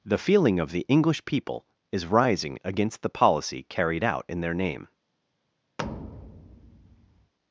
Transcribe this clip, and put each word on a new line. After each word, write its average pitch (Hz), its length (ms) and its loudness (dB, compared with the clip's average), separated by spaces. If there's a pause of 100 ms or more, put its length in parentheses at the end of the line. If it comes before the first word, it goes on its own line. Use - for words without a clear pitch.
The 101 140 0
feeling 151 420 4
of 78 120 -2
the 87 160 -4
English 151 380 4
people - 380 -6 (280)
is 87 160 -4
rising 95 560 2
against 104 400 -4
the 110 60 -4
policy 76 600 0
carried 82 340 -2
out 87 240 -4
in 87 140 -6
their 85 140 -2
name. 82 320 -4 (2750)